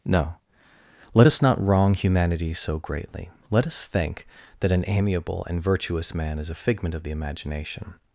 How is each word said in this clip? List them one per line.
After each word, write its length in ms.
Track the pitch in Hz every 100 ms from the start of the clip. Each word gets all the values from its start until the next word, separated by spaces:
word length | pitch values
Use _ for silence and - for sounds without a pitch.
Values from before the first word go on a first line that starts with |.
No, 300 | - 90 76 - _ _ _ _ _ _ -
let 160 | 110
us 160 | 120 -
not 220 | 135 -
wrong 300 | 98 95 98
humanity 600 | 98 98 92 87 85 82
so 260 | 82 - 78
greatly, 500 | - 73 - - 85 _ _
let 160 | 107 82
us 160 | -
think 420 | - 104 76 - - - - -
that 100 | 92
an 140 | 90 90
amiable 600 | 95 101 90 85 87 90
and 120 | 87
virtuous 520 | 92 92 - 82 80
man 240 | 85 78 76
is 120 | 78
a 40 |
figment 400 | 80 - 113 90
of 100 | 80
the 60 | 78
imagination. 880 | 78 76 73 73 73 76 - - - _